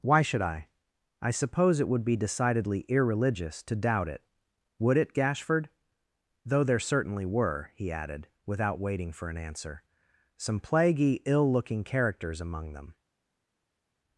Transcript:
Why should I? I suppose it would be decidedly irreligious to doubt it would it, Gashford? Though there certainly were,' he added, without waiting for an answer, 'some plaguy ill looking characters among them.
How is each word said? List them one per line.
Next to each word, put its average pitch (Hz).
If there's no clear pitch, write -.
Why 151
should 127
I? 80
I 117
suppose 170
it 139
would 117
be 117
decidedly 104
irreligious 117
to -
doubt 104
it 69
would 123
it, 156
Gashford? 143
Though 139
there 127
certainly 101
were,' 90
he 92
added, 78
without 101
waiting 95
for 85
an 82
answer, 78
'some 107
plaguy 156
ill 143
looking 113
characters 98
among 80
them. 71